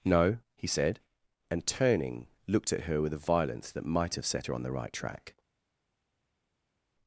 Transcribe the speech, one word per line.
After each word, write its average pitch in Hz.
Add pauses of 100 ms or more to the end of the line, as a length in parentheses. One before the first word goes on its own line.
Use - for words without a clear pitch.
"No?" 90 (160)
he -
said, 78 (520)
and 85
turning, 69 (220)
looked -
at -
her 80
with 76
a 76
violence 80
that -
might 85
have -
set -
her 65
on 62
the 64
right 64
track. - (1700)